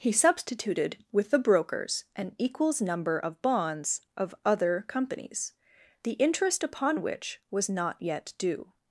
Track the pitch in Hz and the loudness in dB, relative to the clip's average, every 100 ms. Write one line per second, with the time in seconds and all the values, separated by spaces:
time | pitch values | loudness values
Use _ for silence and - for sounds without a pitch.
0 | 240 214 320 349 - 240 214 165 151 - | 2 4 4 4 -6 -6 -2 -2 -2 -4
1 | _ 202 202 285 247 185 160 - - - | _ 0 4 2 6 6 4 -6 -4 -6
2 | - - 185 - 254 - 311 302 190 170 | -8 -10 -8 -4 -4 2 2 2 0 0
3 | 165 160 165 160 254 240 160 156 147 - | 0 -2 -2 -2 0 2 0 -4 -4 -6
4 | _ - 185 - - 214 175 175 - 262 | _ -6 -6 0 0 2 2 0 -4 -4
5 | 262 - - - - _ _ _ _ _ | -4 -6 -8 -8 -8 _ _ _ _ _
6 | 233 220 294 330 381 349 311 - 269 311 | -6 2 2 2 0 0 -4 -2 0 0
7 | - - - - _ 196 196 190 170 - | -2 -6 -10 -14 _ -4 -2 -2 -2 -4
8 | 170 151 - - 185 160 - _ _ | -6 -6 -8 -4 -2 -2 -8 _ _